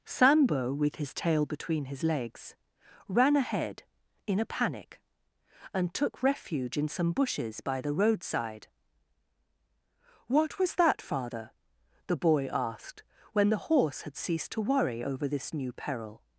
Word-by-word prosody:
Sambo, 255 Hz, -, +5 dB
with 150 Hz, +1 st, 0 dB
his 145 Hz, -3 st, -5 dB
tail 155 Hz, -3 st, +1 dB
between 150 Hz, 0 st, -3 dB
his 135 Hz, +2 st, -8 dB
legs, 145 Hz, -8 st, -2 dB, 0.5 s
ran 250 Hz, +9 st, +5 dB
ahead, 275 Hz, -3 st, -1 dB, 0.4 s
in 200 Hz, -1 st, +1 dB
a 225 Hz, -, +1 dB
panic, -, -, -3 dB, 0.7 s
and 180 Hz, -2 st, -1 dB
took 285 Hz, -2 st, -2 dB
refuge 155 Hz, -, 0 dB
in 150 Hz, +1 st, +1 dB
some 170 Hz, +2 st, 0 dB
bushes 120 Hz, -, -1 dB
by 130 Hz, -1 st, -3 dB
the 145 Hz, +1 st, -2 dB
roadside. 150 Hz, -, 0 dB, 1.6 s
"What 305 Hz, +7 st, +2 dB
was 370 Hz, -2 st, +1 dB
that, 335 Hz, -4 st, +4 dB
father?" 120 Hz, -7 st, -5 dB, 0.6 s
the 175 Hz, -, +1 dB
boy 150 Hz, -3 st, +3 dB
asked 115 Hz, -4 st, -5 dB, 0.3 s
when 205 Hz, -1 st, +5 dB
the 220 Hz, +7 st, -1 dB
horse 255 Hz, -, +3 dB
had 150 Hz, 0 st, -11 dB
ceased 165 Hz, -2 st, -3 dB
to 220 Hz, -, -2 dB
worry 205 Hz, -, +1 dB
over 140 Hz, +1 st, -2 dB
this 145 Hz, +2 st, -4 dB
new 130 Hz, -5 st, -3 dB
peril. 115 Hz, -, -7 dB
155 Hz, 145 wpm, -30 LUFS, 130-220 Hz, 1.6 s, Sambo